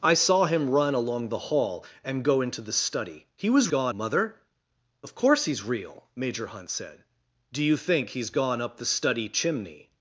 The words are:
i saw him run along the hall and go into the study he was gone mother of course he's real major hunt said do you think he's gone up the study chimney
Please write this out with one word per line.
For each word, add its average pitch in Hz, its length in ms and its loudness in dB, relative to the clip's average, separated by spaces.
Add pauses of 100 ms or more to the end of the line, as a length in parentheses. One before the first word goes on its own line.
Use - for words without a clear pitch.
i 165 120 6
saw 185 300 4
him 156 260 2
run 143 240 2
along 120 340 -2
the 107 220 -4
hall 107 340 0 (180)
and 135 200 -4
go 135 180 4
into 123 180 -4
the 107 140 -8
study - 640 -4
he 208 160 0
was 254 180 4
gone 131 280 0
mother 117 420 -2 (720)
of - 100 -16
course 285 300 4
he's 123 180 -2
real 101 520 -6
major 117 320 -4
hunt 92 240 -12
said 78 320 -10 (500)
do 143 100 -2
you 151 140 4
think 143 320 0
he's 120 220 -6
gone 127 280 0
up 120 200 -6
the 120 80 -6
study 117 420 0
chimney 104 640 -4 (100)